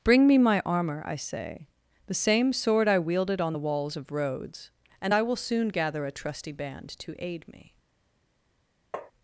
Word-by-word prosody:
Bring 245 +4 +8
me 280 -1 +8
my 220 -6 +5
armor, 170 -3 -2
I - - -5
say 140 - -9 0.4
the 190 - -5
same 225 +7 +3
sword 220 -4 +2
I 195 -2 +5
wielded 185 +3 -1
on 165 -2 -1
the 155 - -4
walls 150 +1 -3
of 145 -1 -11
Rhodes 145 -3 -6 0.3
and 195 +2 +1
I 210 +1 +5
will 245 +2 -1
soon 230 -1 -1
gather 155 -5 -2
a 140 - -6
trusty 150 +2 -9
band 145 -1 -10
to 160 - -11
aid 175 -3 -8
me!" - - -22
175 Hz, 175 wpm, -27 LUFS, 150-220 Hz, 0.4 s, Bring